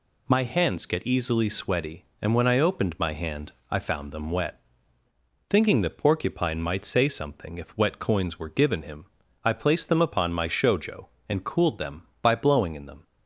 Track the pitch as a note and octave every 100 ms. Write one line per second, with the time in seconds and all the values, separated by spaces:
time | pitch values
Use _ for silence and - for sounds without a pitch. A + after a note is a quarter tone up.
0 | _ _ - C3 B2 F3 E3+ F2 - F#2
1 | A#2+ B2+ A#2+ A#2 G#2+ - - F2 D#2+ E2
2 | _ _ G#2+ A#2 B2 B2 E3 F#3 F#2+ -
3 | E2 D2+ D#2+ D2 D2 _ _ G2 - D2+
4 | C#2+ D#2 D2+ F2+ D#2+ - _ _ _ _
5 | _ _ _ _ _ G3+ A3 C#3 F2 -
6 | C#3+ D#3+ - - E2+ D#2+ E2 F#2+ - B2+
7 | C#3+ - D2+ - E2 E2+ - - G#2 -
8 | - G#2 F2+ - D#2+ - C#3+ F#2 D2+ D2
9 | - _ _ _ A#2 A2+ D3 D#3+ - D#3+
10 | E3 - F2 E2+ E2 - B2+ F#2 - -
11 | - _ - G2 - - E3+ A2 C#2+ C#2+
12 | - _ A#2 A#2 C#3+ C#3 F2 D2+ C#2+ D2
13 | _ _